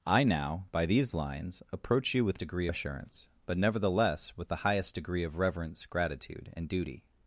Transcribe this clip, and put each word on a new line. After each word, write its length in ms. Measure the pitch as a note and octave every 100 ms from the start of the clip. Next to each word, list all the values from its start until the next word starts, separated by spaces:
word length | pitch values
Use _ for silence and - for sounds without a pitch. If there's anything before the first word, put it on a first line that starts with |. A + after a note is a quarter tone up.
I 180 | - G#2+
now, 420 | C3+ D#2 C#2+ E2 F#2+
by 160 | E2+ E2+
these 260 | A#2 C3+
lines, 480 | E2 C#2+ C#2 F2+ - -
approach 440 | F2+ - B2 C3
you 100 | C3
with 160 | A2 F#2
degree 280 | D#2+ F2+ F2
assurance; 600 | E2+ D2 C#2 - - - _
but 140 | - F2+
nevertheless 800 | G#2 G#2+ G2 F#2 A2 D2+ - -
with 100 | F2
the 80 | E2
highest 300 | G2+ G2+ -
degree 280 | - D#2 F2+
of 140 | E2 D#2+
reverence, 480 | F#2 F2 E2 D#2+
gratitude, 680 | - F2 E2+ C#2 - - -
and 140 | - D#2+
duty. 360 | F#2 E2 B1+ _ _